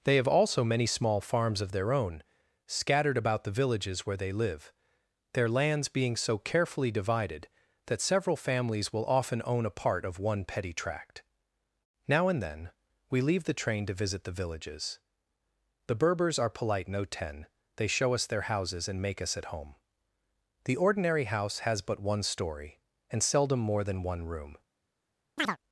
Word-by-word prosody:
They 140 - +6
have 135 -1 +5
also 205 -5 +5
many 115 +1 +2
small 110 -2 +2
farms 115 -2 0
of 100 -2 -4
their 100 +5 0
own, 90 - -1 0.4
scattered 145 -2 +3
about 110 -2 +1
the 105 - -5
villages 100 -7 0
where 100 -2 -3
they 95 -1 -4
live, 105 -6 -3 0.6
their 120 -2 +3
lands 140 +3 +2
being 125 -3 0
so 110 +1 +1
carefully 145 - +1
divided 105 -5 -1 0.4
that - - -1
several 185 -2 +3
families 120 -7 -1
will 110 0 -1
often 125 -2 +2
own 120 -1 +1
a 105 - -2
part - - -1
of 95 -1 -7
one 105 -1 -1
petty 90 0 -5
tract. - - -7 0.8
Now 160 +6 +5
and 180 -8 +1
then 80 0 -9 0.4
we 130 -1 +2
leave 165 +7 +2
the 155 - 0
train 105 -6 -1
to 105 - -3
visit 100 -1 -3
the - - -7
villages. 85 -4 -6 0.9
The 120 - +1
Berbers 170 +3 +3
are 115 - +2
polite; 105 -5 -2
no 100 +1 -3
ten 75 -3 -8 0.3
they 110 - -1
show 125 +5 +3
us 120 - +2
their - - -2
houses 95 -4 -2
and 95 -2 -5
make 100 -1 -3
us - - 0
at - - -8
home. 70 -1 -11 0.9
The 130 - +2
ordinary 180 -6 +3
house 105 -2 -2
has 110 -4 0
but - - -4
one 105 0 -1
story, 75 -5 -3 0.3
and 110 - +1
seldom 140 -2 +4
more 105 -3 0
than 95 -3 -4
one 90 -2 -4
room. 75 -3 -10
110 Hz, 175 wpm, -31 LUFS, 95-130 Hz, 0.9 s, They